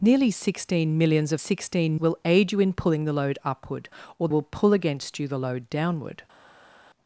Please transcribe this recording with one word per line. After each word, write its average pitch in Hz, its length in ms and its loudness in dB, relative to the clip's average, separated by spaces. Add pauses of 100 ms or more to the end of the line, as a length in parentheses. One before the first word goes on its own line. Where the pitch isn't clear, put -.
"Nearly 254 280 4
sixteen 165 640 -2
millions 156 340 4
of 156 100 -2
sixteen 160 680 -2
will 165 260 0
aid 180 280 4
you 202 80 0
in 190 140 2
pulling 156 320 0
the 151 60 -2
load 139 320 -2
upward 131 440 -8 (320)
or 170 80 0
will 151 160 2
pull - 280 2
against 165 460 -2
you 147 80 -4
the 135 120 -6
load 127 300 -6
downward. 156 540 -4 (840)